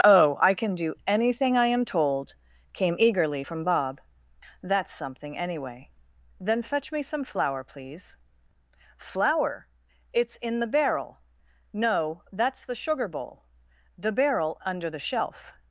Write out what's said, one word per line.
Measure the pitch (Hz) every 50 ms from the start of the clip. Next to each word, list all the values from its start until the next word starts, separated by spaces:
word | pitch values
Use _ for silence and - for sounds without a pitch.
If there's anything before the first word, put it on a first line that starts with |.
| -
"Oh, | 208 202 185 160 147 143 -
I | - 185 196
can | - 226 208 185
do | 170 170 160 - - -
anything | - 202 220 233 247 240 - 269 254 254
I | 247 240
am | 240 240 247 247
told," | - - 175 151 143 139 135 139 - - _ _ _ - - _ _ -
came | - 196 175 170
eagerly | - 226 233 202 185 160 151 147 139
from | 139 - 170 160 160
Bob. | 180 175 156 139 131 135 - - _ _ _ _ _ - - - - - _
"That's | - 180 196 196 180 -
something, | - - 156 135 127 - - 147 143 -
anyway. | 175 180 175 156 135 127 120 123 127 - _ - - _ _ - - - - -
Then | 185 202 220 240
fetch | 233 - 285 285 - -
me | 311 302
some | 277 - - 294 269
flour, | - - 196 160 143 139 135 131
please." | - - 143 131 131 143 180 - - - _ _ _ _ _ _ _ _ _ _ _ _ _ - - - _
"Flour?" | - - - 185 196 262 320 330 240 147 110 98 - _ _ _ _ _ _ _ _ _
"It's | - 233 240 - -
in | - - 233 233 233
the | 233 220
barrel. | 233 302 294 254 170 139 131 - - _ _ _ _ _ _ _ _ _ _ _
No, | - 208 226 233 202 175 156 156 160 175 _ -
that's | - 185 233 269 - - -
the | - 247
sugar | - - 320 311 269 240 185
bowl. | 156 139 123 - - - _ _ _ _ _ _ _ _ _ _ _
The | - 180 214
barrel | 208 240 277 294 254 190 160 156 - - -
under | 190 185 180 165 165
the | 156 143
shelf." | - - - 226 151 - - - - - - - _ _